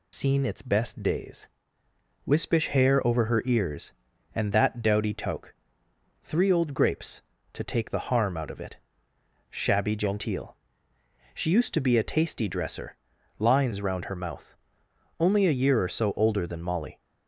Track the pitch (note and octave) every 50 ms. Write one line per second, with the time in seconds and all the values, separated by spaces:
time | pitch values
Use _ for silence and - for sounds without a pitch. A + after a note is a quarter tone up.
0 | _ _ - - - C#3 C#3 C#3 C3+ A2+ - - - B2+ G2+ G#2+ A#2+ - - -
1 | G2+ G2 D#2+ C2+ G1+ - - - - _ _ _ _ _ _ _ _ _ _ _
2 | _ _ _ _ _ - C#3 E3 - _ E3+ D#3 - - - C3+ C3 C3 C#3 C3+
3 | - A#2+ A#2 A#2+ A2 G#2+ A#2+ A2 - B2+ B2 A2+ F#2+ D#2 D2 D2+ - - _ _
4 | _ _ _ _ _ _ _ - G#2+ G#2 G2 G#2+ B2 - - A#2+ A2 A2 G#2+ G#2+
5 | G#2+ G#2+ G#2 - - G2 E2 D2 - - _ _ _ _ _ _ _ _ _ _
6 | _ _ _ _ _ - - D#3+ F#3+ G3 F3+ E3+ E3+ D3+ C#3 - C3+ G2 D#2+ _
7 | - - - - _ _ _ _ _ _ - - A2 - - A#2+ A2 - - F#2+
8 | - - B2+ A#2+ G#2+ G2 F2+ E2 D#2 C#2 C2+ - E2+ D#2 - - _ _ _ _
9 | _ _ _ _ _ _ _ _ _ _ - - - - G#2 G2+ G2+ G#2+ G#2+ G2+
10 | G#2 G2 G2+ G#2 - A2+ G2 D2+ - - - _ _ _ _ _ _ _ _ _
11 | _ _ _ _ _ _ _ - - D#3 F3 A#3 A#3+ - - D3+ C3 C3 A#2+ A2+
12 | G#2+ - - - E3 - - - A2+ F#2+ F2+ F2+ E2 - - - B1 - - _
13 | _ _ _ _ _ _ _ _ G#2 A2+ B2+ C#3 C#3 B2 G#2 G2+ G2+ F#2+ F#2 F2+
14 | F2 - G2 F2 F2+ E2+ D#2 - - - _ _ _ _ _ _ _ _ _ _
15 | _ _ _ _ E3 F3+ G#3 G#3 G3 F3+ C#3+ B2 B2+ C#3 C3+ A2+ F#2 F2 - -
16 | A2+ G#2 - - G#2+ A2 G#2 G2+ F2 D#2+ E2+ E2 E2+ F2+ F2 E2+ D2+ C2+ - _
17 | _ _ _ _ _